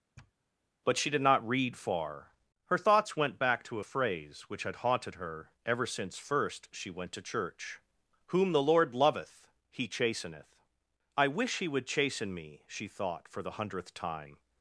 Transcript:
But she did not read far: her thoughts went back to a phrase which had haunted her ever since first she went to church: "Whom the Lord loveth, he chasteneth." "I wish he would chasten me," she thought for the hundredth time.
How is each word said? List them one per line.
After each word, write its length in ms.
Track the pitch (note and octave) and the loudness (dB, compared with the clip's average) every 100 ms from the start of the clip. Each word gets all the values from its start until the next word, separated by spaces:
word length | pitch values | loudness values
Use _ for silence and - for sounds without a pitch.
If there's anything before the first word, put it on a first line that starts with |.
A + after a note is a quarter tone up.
| _ - - _ _ _ _ _ | _ -20 -20 _ _ _ _ _
But 140 | - B2+ | 0 2
she 120 | D#3 | 2
did 120 | C#3+ | 4
not 260 | C3+ C3 A2+ | 6 4 4
read 300 | B2+ B2+ G#2 | 0 0 -2
far: 560 | - F2 D#2 D2 - _ _ _ _ | -2 -2 -2 -8 -16 _ _ _ _
her 100 | F3 | 2
thoughts 400 | G#3+ G#3+ G#3 - | 6 6 4 0
went 220 | C#3+ F#2+ | -2 2
back 260 | B2+ A#2+ | 0 0
to 160 | - A2 | -2 -8
a 80 | G2 | -4
phrase 600 | C3+ B2 E2+ D2 C#2+ - | 0 0 0 -6 -18 -12
which 160 | G2+ | -8
had 140 | G2+ F#2+ | -6 -2
haunted 360 | A#2+ B2 - | 0 0 -2
her 380 | F2 F2 D#2 - _ | -8 -8 -8 -14 _
ever 220 | - A#2+ A#2 | -2 -2 -2
since 320 | - F#2+ - | -4 -6 -8
first 520 | - C#3+ F#2+ - - | -2 0 0 -4 -14
she 160 | - G2+ | -12 -10
went 220 | F2 F2+ | -8 -8
to 100 | - | -8
church: 580 | - A#2 E2+ - - - _ _ _ _ - | -6 -4 -4 -8 -12 -12 _ _ _ _ -2
"Whom 220 | F3+ F#3+ | 2 4
the 120 | D3+ | 4
Lord 320 | C#3 E3 D#3+ A#2+ | 6 6 4 4
loveth, 520 | D3 A2 D#2 - - _ _ | 4 4 -8 -18 -20 _ _
he 180 | - A#2+ | -6 -6
chasteneth." 720 | - A#2 G#2 F2 D2+ - _ _ _ _ _ _ - | 2 2 2 -8 -12 -18 _ _ _ _ _ _ 2
"I 120 | C#3+ | 2
wish 320 | D#3 B3 - | 2 -2 -2
he 80 | F3 | 0
would 180 | C#3 - | -2 0
chasten 480 | - C#3 - G#2 | 0 0 0 -4
me," 300 | F2+ D#2 D2 _ | -4 -10 -16 _
she 220 | - G2+ | -10 -10
thought 400 | - F#2+ D#2 - | -4 -4 -4 -8
for 160 | G2+ | -8
the 180 | F2+ G2 | -8 -6
hundredth 320 | G#2+ F#2+ - | -4 -4 -8
time. 440 | - F2 D#2+ C#2+ C#2+ _ _ | -6 -6 -6 -10 -20 _ _